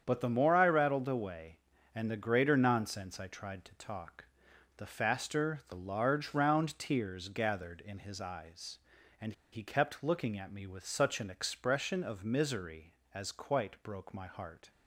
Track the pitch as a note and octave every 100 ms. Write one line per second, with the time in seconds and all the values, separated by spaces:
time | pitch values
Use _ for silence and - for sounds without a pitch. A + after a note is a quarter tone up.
0 | - B2 B2 A#2+ D3+ F3 F3+ D#3 C#3+ C#3
1 | C3 B2+ G2 E2+ D#2+ D#2+ _ _ _ A2+
2 | A2 A2 A2+ A#2+ C#3 C#3+ B2 A#2+ G#2+ G#2+
3 | F#2 - F#2+ - G2+ F#2+ - - - G2
4 | E2 - - _ _ - _ - G2+ -
5 | A2+ B2+ - D3+ D#3 D3+ - F2+ F#2+ G2+
6 | B2 D3 D3 D3 C#3+ D#3 D#3+ - - C3+
7 | G2+ F#2 F#2 G2 A2 G2+ F2 E2+ F#2+ G2+
8 | G2+ G2 F#2 F2 D#2+ E2+ - - _ -
9 | - _ A2 - _ A#2 G2+ C#3 D3+ -
10 | C#3+ E3+ B2 G2+ F#2+ G2 G2 F#2 - -
11 | C#3 - G2+ F#2 - - B2 C#3 - F#3+
12 | A2+ G2+ G#2 C3 D3+ A2+ F2 D#2+ E2 _
13 | _ G2 G2+ - - C#3+ G2+ - - G2
14 | - F#2+ F2+ - F2 D#2+ - _